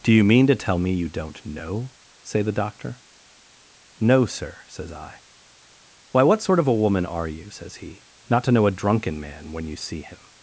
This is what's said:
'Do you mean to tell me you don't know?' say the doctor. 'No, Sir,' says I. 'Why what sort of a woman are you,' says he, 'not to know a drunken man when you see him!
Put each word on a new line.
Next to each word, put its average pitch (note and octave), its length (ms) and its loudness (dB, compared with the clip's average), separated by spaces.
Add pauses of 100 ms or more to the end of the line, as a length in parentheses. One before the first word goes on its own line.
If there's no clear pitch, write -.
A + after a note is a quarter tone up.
'Do - 80 4
you A2 120 8
mean A#2+ 240 6
to C3+ 80 4
tell F#2 240 -2
me F#2 140 0
you F2 160 -2
don't D#2 360 -12
know?' E2 460 -10 (320)
say - 180 -2
the G#2 100 -2
doctor. G#2+ 520 -8 (960)
'No, B2 260 4
Sir,' - 400 -10
says - 260 -14
I. D#2 300 -16 (920)
'Why C3 120 4
what G3 180 4
sort F#3 180 2
of D3+ 80 0
a B2+ 60 4
woman G2+ 320 2
are E2 220 -6
you,' D#2+ 240 -12
says - 280 -16
he, - 280 -16 (240)
'not A#2 160 2
to C3 60 2
know A2+ 140 6
a G2+ 60 4
drunken G2 480 -2
man D2 320 -14
when D#2+ 140 -8
you D#2 100 -8
see D#2 260 -10
him! - 180 -18 (240)